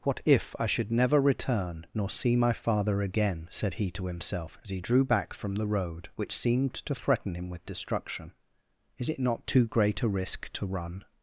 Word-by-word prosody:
"What - - -2
if - - +3
I - - 0
should 115 - +2
never 125 +5 +4
return, 100 -12 -1
nor 100 -3 -3
see 120 +1 +3
my 120 -1 +3
father 105 -3 -1
again?" 95 -4 -2
said 100 -5 0
he 95 0 -3
to 95 -1 -6
himself, 85 -1 0
as 100 - -3
he 95 -1 -5
drew 125 +9 +2
back 120 -5 0
from 100 -1 -6
the 105 0 -2
road 90 -5 -4
which - - +2
seemed 125 +2 +4
to 145 - -2
threaten 110 -10 -1
him 90 0 -7
with 90 -1 -11
destruction. - - -1 0.7
"Is 125 - +4
it 155 - -3
not 125 -2 -2
too 125 -3 +4
great 105 +1 +1
a 115 - +2
risk 95 -2 0
to - - +1
run?" 95 0 -7
105 Hz, 205 wpm, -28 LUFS, 90-120 Hz, 0.7 s, never